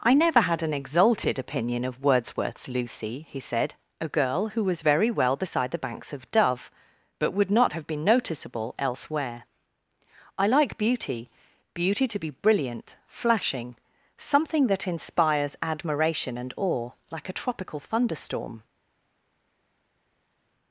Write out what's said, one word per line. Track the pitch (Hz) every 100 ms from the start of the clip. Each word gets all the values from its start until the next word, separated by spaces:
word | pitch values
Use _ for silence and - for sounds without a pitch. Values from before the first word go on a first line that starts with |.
I | 240
never | 277 330 285
had | 170 165
an | 160
exalted | 143 131 156 214 233 143 117
opinion | - 139 117 120
of | 127 127
Wordsworth's | 139 127 117 - 110 - -
Lucy," | 127 120 - 107 127 156
he | 139
said;" | - 117 143 - _ _
a | 160
girl | 160 131 143 214
who | 226
was | 196 175
very | 151 147 226
well | 170 127
beside | 139 - 147 127
the | 123
banks | 123 - -
of | 139 -
Dove, | 220 156 127 - _ _ _ _ _
but | 151
would | 190 185
not | 214 247
have | -
been | 151 151
noticeable | 165 247 - 160 - 117 113 -
elsewhere. | 135 127 - 151 131 120 - _ _ _ _ _ _ - - -
I | 202
like | 262 254 -
beauty | 214 247 - 120 117 _ _ _ _
beauty | - 175 202 262
to | 196
be | 160
brilliant, | 135 208 208 131 120 - - _
flashing, | - 233 226 - 127 120 123 _ _ _ _
something | - 294 320 311 254
that | 190 -
inspires | 170 - - 156 151 143 -
admiration | 165 156 165 147 160 160 - 123
and | 127 -
awe, | 196 131 120 _ _
like | 160 -
a | -
tropical | - - 190 147
thunderstorm." | - 220 247 160 - 123 117 113 _ _ _ _ _ _ _ _ _ _ _ _ _ _ _ _ _ _ _ _ _